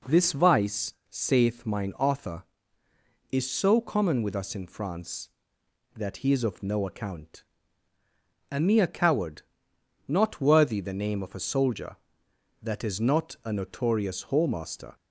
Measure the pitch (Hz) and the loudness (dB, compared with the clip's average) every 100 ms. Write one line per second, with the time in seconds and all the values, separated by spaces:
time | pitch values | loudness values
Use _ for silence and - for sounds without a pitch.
0 | 127 165 175 135 175 131 101 - - _ | 4 2 2 4 4 4 2 -4 -8 _
1 | _ - - 131 117 117 110 104 98 - | _ -10 0 4 4 0 -4 -2 -4 -2
2 | 139 139 - 85 - _ _ _ _ _ | -2 -2 -6 -10 -12 _ _ _ _ _
3 | _ _ _ 131 131 - 190 226 - - | _ _ _ -2 -2 0 2 2 2 0
4 | 196 127 104 98 95 98 92 - 101 87 | 2 2 0 -2 -4 -8 -8 -8 -6 -6
5 | 90 - - _ _ _ _ _ _ 110 | -8 -12 -14 _ _ _ _ _ _ -6
6 | 101 - 135 135 113 - 98 104 95 - | -6 -2 0 2 0 -2 -2 -2 -2 -4
7 | 104 85 78 - _ _ _ _ _ _ | -8 -8 -12 -20 _ _ _ _ _ _
8 | _ _ _ _ _ 143 175 220 170 - | _ _ _ _ _ -2 2 4 2 2
9 | 175 127 85 76 _ _ _ _ _ _ | 2 2 -2 -8 _ _ _ _ _ _
10 | - 165 214 - 139 156 143 104 92 95 | -2 0 0 2 6 6 6 0 -2 -2
11 | 107 104 95 98 - 135 135 110 - - | -2 -2 -4 -8 -2 2 2 0 -8 -14
12 | _ _ _ _ _ _ 110 104 110 95 | _ _ _ _ _ _ -6 -4 -4 0
13 | 117 156 - - 113 104 92 - 120 110 | 2 2 0 -12 -4 -4 -4 -2 0 0
14 | 98 90 - 143 165 90 73 - 58 - | -2 -6 -2 0 0 -2 -6 -12 -14 -18
15 | _ | _